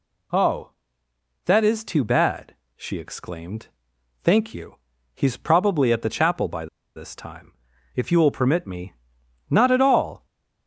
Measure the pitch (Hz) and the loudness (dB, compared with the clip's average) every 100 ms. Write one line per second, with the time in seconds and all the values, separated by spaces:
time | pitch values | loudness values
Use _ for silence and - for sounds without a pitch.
0 | _ _ _ 185 180 82 - _ _ _ | _ _ _ 0 2 0 -10 _ _ _
1 | _ _ _ _ - 208 214 220 - 156 | _ _ _ _ 2 4 4 0 0 0
2 | 113 131 160 82 - _ _ _ - 90 | 2 2 2 -2 -14 _ _ _ -8 -8
3 | 78 - - 85 85 110 - _ _ _ | -8 -12 -10 -10 -8 -10 -12 _ _ _
4 | _ _ - 214 220 85 82 - _ _ | _ _ 2 2 0 -12 -14 -18 _ _
5 | _ _ 135 - - 170 202 165 127 117 | _ _ -2 -2 2 2 4 0 2 0
6 | 110 - 165 - 90 85 80 _ _ - | -2 0 0 0 -4 -6 -10 _ _ -18
7 | 80 - - 82 - _ _ _ _ - | -16 -14 -16 -16 -20 _ _ _ _ -6
8 | 120 170 156 - 127 170 101 90 90 _ | 0 4 2 2 0 0 -2 -10 -10 _
9 | _ _ _ _ _ 151 254 254 269 220 | _ _ _ _ _ 2 2 2 4 2
10 | 107 135 _ _ _ _ | 0 -10 _ _ _ _